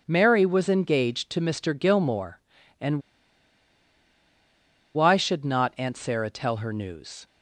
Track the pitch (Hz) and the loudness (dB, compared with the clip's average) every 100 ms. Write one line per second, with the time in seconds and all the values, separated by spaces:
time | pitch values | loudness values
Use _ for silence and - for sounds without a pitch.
0 | - 170 220 226 190 185 185 190 175 147 | -2 2 4 4 4 2 2 0 2 2
1 | 123 120 - 175 165 156 165 143 185 202 | 2 -2 -6 -2 -2 -2 -4 0 2 2
2 | 151 107 92 - _ _ _ _ 131 147 | 2 -2 -6 -14 _ _ _ _ -4 -4
3 | - _ _ _ _ _ _ _ _ _ | -6 _ _ _ _ _ _ _ _ _
4 | _ _ _ _ _ _ _ _ _ 151 | _ _ _ _ _ _ _ _ _ 2
5 | 165 190 - 165 143 131 123 - 127 123 | 4 4 2 -4 0 0 0 -2 -8 -6
6 | - 113 110 - 127 113 113 107 95 80 | -4 -4 -4 -4 -4 -4 -6 -6 -8 -12
7 | - - - _ | -16 -20 -20 _